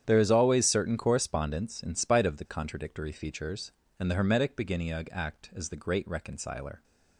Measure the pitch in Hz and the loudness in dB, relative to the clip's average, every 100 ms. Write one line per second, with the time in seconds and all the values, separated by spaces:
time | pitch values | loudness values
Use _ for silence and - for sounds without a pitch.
0 | - 110 104 113 127 127 110 107 98 113 | 6 4 6 6 6 4 4 2 0 0
1 | 117 123 - 80 76 78 113 - 82 82 | 2 0 0 -2 0 -2 -4 -6 -8 -6
2 | - 117 95 73 - - 78 76 76 - | 2 4 4 -2 -10 -8 -8 -8 -10 -8
3 | 78 - 78 - 78 101 - _ _ _ | -8 -6 -10 -6 -8 -8 -12 _ _ _
4 | 92 90 98 117 139 - 92 87 85 80 | -2 2 2 2 2 -2 -4 -2 -2 -4
5 | 78 92 78 - - - 80 78 - 92 | -6 -6 -6 -8 -16 -12 -10 -8 -2 -2
6 | - 85 - 71 - - - - _ _ | -2 -8 -8 -10 -8 -8 -10 -14 _ _
7 | _ | _